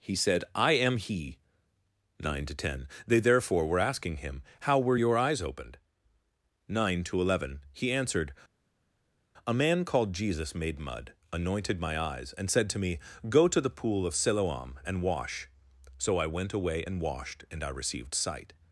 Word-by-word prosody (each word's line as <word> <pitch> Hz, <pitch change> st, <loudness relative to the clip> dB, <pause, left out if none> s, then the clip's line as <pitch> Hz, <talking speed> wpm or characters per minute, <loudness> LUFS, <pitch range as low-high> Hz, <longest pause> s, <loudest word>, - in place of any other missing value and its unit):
He 100 Hz, -, -4 dB
said, 95 Hz, -, +3 dB
"I -, -, +5 dB
am 125 Hz, 0 st, +5 dB
he." 90 Hz, -, -6 dB, 0.8 s
Nine 75 Hz, -2 st, -3 dB
to 75 Hz, -, -8 dB
ten 65 Hz, -2 st, -5 dB, 0.2 s
They 115 Hz, 0 st, +6 dB
therefore 120 Hz, -8 st, +5 dB
were 90 Hz, +3 st, +3 dB
asking 90 Hz, -, -3 dB
him, 70 Hz, -2 st, -9 dB, 0.2 s
"How 140 Hz, -1 st, +5 dB
were 125 Hz, -1 st, +4 dB
your 120 Hz, -1 st, +4 dB
eyes 130 Hz, +3 st, +3 dB
opened?" -, -, -9 dB, 0.9 s
Nine 95 Hz, -4 st, +1 dB
to 90 Hz, -, -2 dB
eleven 85 Hz, -7 st, 0 dB
He 125 Hz, -, -1 dB
answered, 90 Hz, -, 0 dB, 1.1 s
"A 120 Hz, -, +2 dB
man 160 Hz, +8 st, +4 dB
called 115 Hz, -, +1 dB
Jesus 90 Hz, -5 st, -3 dB
made 80 Hz, -3 st, -4 dB
mud, 70 Hz, -5 st, -10 dB, 0.2 s
anointed 95 Hz, +3 st, -2 dB
my 80 Hz, -2 st, -2 dB
eyes, 70 Hz, -6 st, -5 dB
and 95 Hz, -1 st, -3 dB
said 105 Hz, -, +4 dB
to 105 Hz, -, -1 dB
me, 90 Hz, -4 st, -2 dB, 0.3 s
'Go 150 Hz, +9 st, +8 dB
to 175 Hz, -1 st, +3 dB
the 130 Hz, -4 st, -2 dB
pool 100 Hz, -5 st, -1 dB
of 85 Hz, -, -2 dB
Siloam, 70 Hz, -11 st, 0 dB
and 95 Hz, -2 st, -3 dB
wash.' 90 Hz, -7 st, -3 dB, 0.5 s
So 65 Hz, +6 st, +1 dB
I 80 Hz, -, +1 dB
went 90 Hz, +6 st, -4 dB
away 90 Hz, -5 st, -1 dB
and 90 Hz, +1 st, -5 dB
washed, 80 Hz, -, -6 dB
and 80 Hz, -2 st, -9 dB
I 70 Hz, -, -3 dB
received 65 Hz, -1 st, -5 dB
sight." -, -, -2 dB
90 Hz, 175 wpm, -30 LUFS, 80-115 Hz, 1.1 s, Go